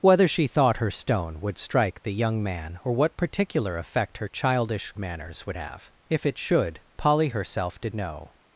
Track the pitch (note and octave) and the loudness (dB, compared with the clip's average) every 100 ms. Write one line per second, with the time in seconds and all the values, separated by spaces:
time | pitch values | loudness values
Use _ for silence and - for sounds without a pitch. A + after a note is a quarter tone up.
0 | F#3+ F#3 F3+ - C#3+ - C3 A2+ G#2+ - | 8 6 6 4 2 4 4 4 -2 -2
1 | - G#2+ E2 D#2+ G2+ F#2+ - C3+ A2 - | 0 0 0 -4 -6 -6 0 2 2 -2
2 | A2+ G2+ A2+ A2 G2+ F2 D#2+ F2 B2+ A#2+ | -6 -2 0 0 -2 -4 -8 -8 -4 0
3 | D#3 - F3 - G3+ D#3 G2+ E2+ - B2+ | 0 0 -4 -2 0 0 -2 -4 -2 -2
4 | G#2 - G#2+ - C3+ B2+ A2 G#2+ - - | -2 -6 -8 -2 0 0 0 -4 -6 -8
5 | F#2+ E2 D#2 F2 - F#2 D#2 - - _ | -8 -8 -10 -10 -8 -8 -8 -12 -20 _
6 | _ D#3+ D3 - - E3+ F2+ D#2+ _ - | _ -2 -2 -4 2 2 2 -6 _ -2
7 | D3 D3+ D#3 G#2+ F#2 - F2+ - A2+ G#2+ | 2 4 2 -2 -4 -2 -4 -4 -6 -4
8 | F#2 D2+ D#2 _ _ | -6 -8 -14 _ _